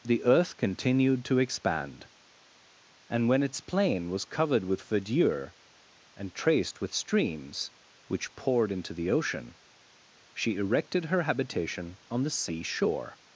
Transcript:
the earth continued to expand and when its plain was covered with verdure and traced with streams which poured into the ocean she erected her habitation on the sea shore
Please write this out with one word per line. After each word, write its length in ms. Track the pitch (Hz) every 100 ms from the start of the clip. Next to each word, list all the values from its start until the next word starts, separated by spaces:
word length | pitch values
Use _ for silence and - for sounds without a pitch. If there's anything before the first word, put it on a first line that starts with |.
the 200 | 117 117
earth 340 | 123 143 175 -
continued 640 | 104 95 131 131 131 131
to 120 | 127 127
expand 680 | 127 - 92 80 71 64 - - - - - - - - - - -
and 220 | 117 117
when 140 | 131
its 180 | 139 -
plain 480 | - 185 196 95 87
was 160 | 95
covered 400 | - - 156 123
with 160 | 92 95
verdure 720 | - 107 98 135 139 73 65 - - - - - -
and 180 | - 98
traced 480 | - - 147 92 -
with 100 | 95
streams 800 | - - 214 123 78 69 - - - - - -
which 280 | 92 -
poured 360 | - - 123 107
into 240 | 95 -
the 160 | 87 85
ocean 420 | 131 160 71 60 - - - - - - - -
she 220 | - 120
erected 500 | 98 98 127 - 180
her 160 | 160 180
habitation 760 | 151 127 127 - 82 - 87 90 -
on 140 | 120
the 80 | 143
sea 320 | - - 82
shore 560 | 82 - 90 76 60 - -